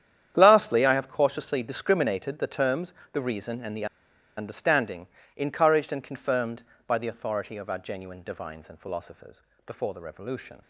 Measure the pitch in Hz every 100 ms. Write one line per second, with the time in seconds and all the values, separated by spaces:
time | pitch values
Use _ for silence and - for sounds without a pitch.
0 | _ _ _ - 196 214 - 117 135 135
1 | 131 - 139 - - 135 113 131 - 185
2 | 127 98 - 151 143 - 131 139 175 -
3 | - 151 123 107 120 117 117 107 104 _
4 | _ _ _ - 104 - 170 147 107 87
5 | 87 _ _ - 143 - 156 156 143 139
6 | - - - 127 117 117 _ _ _ 117
7 | 117 107 113 104 98 104 101 92 - 98
8 | 92 90 90 92 85 80 - 82 98 87
9 | - - - - _ _ - 123 113 92
10 | 82 - 104 127 - 65